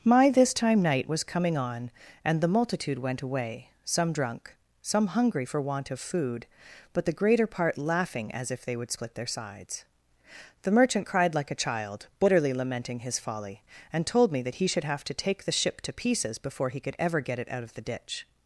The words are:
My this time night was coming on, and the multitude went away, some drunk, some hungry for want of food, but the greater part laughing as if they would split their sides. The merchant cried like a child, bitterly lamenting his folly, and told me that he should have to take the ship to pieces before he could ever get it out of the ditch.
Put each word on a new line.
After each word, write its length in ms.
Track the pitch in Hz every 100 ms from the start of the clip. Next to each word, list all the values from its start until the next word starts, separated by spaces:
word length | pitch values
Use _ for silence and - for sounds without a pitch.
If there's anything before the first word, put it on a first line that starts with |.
My 280 | 226 247 277
this 200 | 254 254
time 300 | - 226 220
night 300 | 175 131 -
was 160 | 156
coming 320 | - 180 175 156
on, 340 | 123 120 120 _ - -
and 160 | - 160
the 80 | 165
multitude 520 | 208 233 175 - 131
went 220 | 131 127
away, 500 | 131 135 117 117 - _
some 300 | - - 170
drunk, 420 | 151 123 117 - _ _ _
some 260 | - 214 208
hungry 380 | 190 240 156
for 140 | 127 151
want 320 | 139 139 135
of 80 | 131
food, 460 | - 180 127 117 - _ - - -
but 120 | -
the 60 | 170
greater 360 | 156 208 233 220
part 300 | - 165 135
laughing 540 | 147 170 175 123 107
as 180 | - 127
if 140 | 123
they 140 | - 120
would 160 | 120
split 240 | - 113
their 100 | -
sides. 600 | 120 - 107 101 92 - - _ _ _ _ - - _
The 60 | 190
merchant 360 | 220 254 220 -
cried 260 | 190 175
like 160 | 151 139
a 60 |
child, 540 | 143 143 113 104 104 - _
bitterly 340 | 196 185 143
lamenting 460 | 127 127 123 120 120
his 180 | 123 -
folly, 460 | - 107 101 98 _ - -
and 140 | 160
told 260 | 160 240 240
me 120 | 143
that 180 | 123 -
he 60 | 185
should 180 | 180
have 180 | 147 139
to 100 | -
take 300 | - 196 196
the 60 | -
ship 300 | - 180 -
to 120 | -
pieces 440 | - 240 240 110 110
before 320 | 135 - 127
he 120 | 131
could 140 | 139 -
ever 200 | 170 165
get 200 | 123 123
it 120 | 120
out 120 | 127
of 100 | 117
the 80 | -
ditch. 460 | 113 117 - - - _